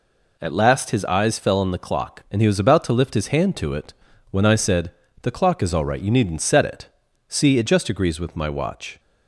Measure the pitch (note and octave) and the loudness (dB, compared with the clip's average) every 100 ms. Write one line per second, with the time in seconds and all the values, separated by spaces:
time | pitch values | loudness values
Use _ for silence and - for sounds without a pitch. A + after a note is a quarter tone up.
0 | _ _ _ _ E2 E2+ A2+ C3 - A2 | _ _ _ _ -6 2 4 2 0 -4
1 | F#2 F#2 A2 - - G2 F#2+ F2 - D#2 | 0 0 0 0 0 0 0 -4 -4 -6
2 | B1 - _ G2+ A2 G2+ G2+ D#3 - A#2+ | -6 -12 _ 0 2 4 4 2 2 -2
3 | C3+ A2+ - D3 G3 - D2 C#2+ - _ | 0 -2 -2 -2 -2 -2 -6 -6 -10 _
4 | _ _ _ G2 G#2+ A2 - F2 E2 _ | _ _ _ 2 4 2 2 0 -2 _
5 | _ _ B2 - F#3 F3 F2+ E2 C#2+ C#2 | _ _ -8 0 0 0 -2 0 -2 -4
6 | G2 B2+ G2 D#2+ - D3 - - - _ | 0 0 0 -2 2 2 2 -6 -20 _
7 | _ _ _ - D3 C3 A2 F3+ - F#2+ | _ _ _ 0 2 2 2 0 0 -2
8 | F2+ D#2 E2 E2+ D#2 C#2+ B1 - - - | -2 -2 -8 -6 -6 -4 -6 -10 -18 -18
9 | _ _ | _ _